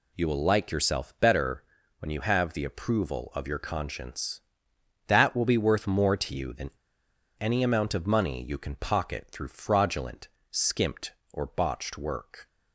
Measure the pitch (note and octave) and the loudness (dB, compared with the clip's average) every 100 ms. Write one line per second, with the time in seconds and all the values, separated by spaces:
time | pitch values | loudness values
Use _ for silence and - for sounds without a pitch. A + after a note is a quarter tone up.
0 | _ - E2 C#2+ D#2+ G#2 - D#2 - C#2+ | _ -2 -2 2 2 2 2 -2 0 -2
1 | - _ A#2 F2+ C2 C2 _ _ _ _ | -6 _ 4 4 0 -6 _ _ _ _
2 | D#2+ D2+ G#2 G2 E2+ D#2+ C#2 - - A2+ | -6 -4 0 2 0 -2 -6 -6 -2 0
3 | D#2 C2+ C2+ C#2+ C#2 D2 - D#2 D2 - | 0 -4 -6 -8 -6 -6 -4 -6 -6 -8
4 | B1+ - - - _ _ _ _ _ _ | -10 -8 -8 -10 _ _ _ _ _ _
5 | - G#2 C3+ B2 A#2 A#2 G#2+ G#2+ - G2 | 2 4 6 2 2 4 4 2 2 4
6 | G2+ G2 - C2+ B1+ B1 C2+ _ _ _ | 4 2 -2 -6 -6 -6 -10 _ _ _
7 | _ _ _ _ G#2+ B2 B2+ A2+ G#2+ F#2 | _ _ _ _ -2 2 2 2 2 0
8 | F2+ A2 E2+ B1 B1 C#2 - C#2+ - G2+ | 2 2 2 -4 -6 -6 -6 -6 0 0
9 | - - - - C#2 - - G2+ G2 - | 0 -8 -10 -10 -10 -10 2 4 4 0
10 | B1 - - _ _ - - - F2 - | -6 -10 -20 _ _ -2 0 0 -2 -2
11 | - _ _ D2 C#2+ - E2 B1 - - | -14 _ _ -8 -6 -2 -2 -2 -8 -8
12 | D2 C2 - - - _ _ | -6 -6 -10 -20 -20 _ _